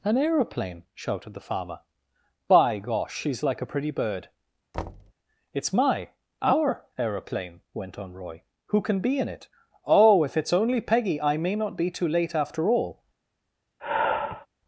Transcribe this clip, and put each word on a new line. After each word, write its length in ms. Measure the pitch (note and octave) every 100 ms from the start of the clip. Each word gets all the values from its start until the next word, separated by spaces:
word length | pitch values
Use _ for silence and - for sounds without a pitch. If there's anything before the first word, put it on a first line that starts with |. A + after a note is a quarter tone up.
"An 140 | G3+ A#3+
aeroplane!" 640 | D#4 D#4+ A#3 - F#2+ E2+ -
shouted 400 | - - G2 -
the 40 | G2+
farmer. 420 | - G2+ F2 E2 _ _ _ _ _ _ _
"By 320 | F3+ C3 G#2+
gosh, 360 | G#2+ A2 E2+
she's 280 | - D3+ B2
like 180 | C#3+ B2+
a 60 | B2
pretty 240 | C#3+ D3+
bird." 380 | D3 A2+ F#2+ - _ _ _ _ - - - - _ _ _ _
"It's 180 | C#3+ -
my 360 | G3 C#4 B2+ F2 _ _ _
our 420 | - D4 D4+ - _ -
aeroplane," 640 | A#2 G2+ - A2 F2+ F2 _
went 220 | A2+ F#2 -
on 160 | F#2+
Roy; 300 | F2+ F2+ D#2+ _ _ _
"who 140 | G#3
can 180 | G#3 G3
be 220 | A#3 C#4
in 80 | A#2+
it? 200 | - - _ _ _
Oh, 400 | - E3+ A3 G3
if 120 | C#3+ D#3+
it's 160 | D3
only 280 | F3+ A3+ B3+
Peggy 400 | A3+ A#3+ G#3+ D3
I 160 | D3 D3+
may 180 | E3+
not 220 | G#3+ G#3+ F3
be 160 | F3
too 160 | - E3+
late 260 | E3+ E3+
after 340 | D#3 C#3+ - F3
all." 360 | A#3 F2+ - _ _ _ _ _ _ _ _ - - - - - - - _